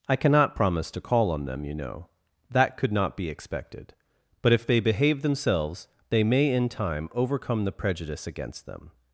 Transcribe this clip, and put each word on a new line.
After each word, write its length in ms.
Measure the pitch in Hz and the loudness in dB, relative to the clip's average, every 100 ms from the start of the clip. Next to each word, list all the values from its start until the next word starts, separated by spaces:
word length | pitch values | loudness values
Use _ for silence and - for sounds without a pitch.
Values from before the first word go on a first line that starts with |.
| - | -2
I 80 | |
cannot 400 | 135 147 147 139 | 2 6 6 4
promise 360 | - 101 85 80 | 2 2 2 -2
to 100 | 95 | -8
call 300 | - 120 101 | 0 0 2
on 140 | 78 | -2
them, 180 | 69 65 | -4 -6
you 100 | 73 | -6
know; 340 | 76 65 50 90 _ _ _ _ | -6 -6 -10 -14 _ _ _ _
that 280 | 127 131 - | 0 0 0
could 140 | 123 | 0
not 260 | 104 92 - | 0 0 -2
be 140 | 85 | -6
expected. 640 | 73 - 73 - - - _ _ _ _ _ | -6 -8 -8 -8 -16 -16 _ _ _ _ _
But 100 | 120 | 2
if 140 | 113 - | 2 4
they 140 | 117 | 2
behave 420 | 110 101 147 143 | 2 2 2 2
themselves, 680 | 147 139 131 87 76 90 - _ _ | -2 0 0 0 0 -6 -14 _ _
they 140 | 113 | 2
may 280 | 107 127 147 | 4 4 4
in 160 | 127 123 | 2 0
time 420 | - 95 76 78 | -2 -2 -2 -4
overcome 520 | 120 127 139 - 113 | -2 -2 -2 -2 -2
the 80 | 98 | -2
prejudice 540 | - 104 87 78 73 - | -2 -4 -4 -6 -8 -8
against 400 | 78 60 - - | -8 -10 -10 -16
them." 260 | 50 - _ _ | -16 -18 _ _